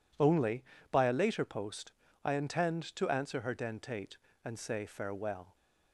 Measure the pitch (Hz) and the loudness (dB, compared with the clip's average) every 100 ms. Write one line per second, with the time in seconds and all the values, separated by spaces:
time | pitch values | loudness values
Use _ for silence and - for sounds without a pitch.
0 | _ - 147 170 113 120 - - - 139 | _ 4 6 6 4 -2 -8 -20 0 4
1 | 127 127 214 - 135 110 104 - - _ | 4 4 2 0 -4 -4 -6 -10 -14 _
2 | _ _ - 143 147 160 175 165 151 - | _ _ -2 -2 0 0 0 -2 -6 -4
3 | 185 135 139 139 120 113 120 110 - 110 | 0 0 -2 -4 -4 -4 -6 -6 -8 -8
4 | 98 - _ _ 127 113 - 110 104 - | -8 -14 _ _ -12 -10 -6 -6 -6 -8
5 | 101 101 107 95 90 _ _ _ _ | -6 -4 -4 -6 -12 _ _ _ _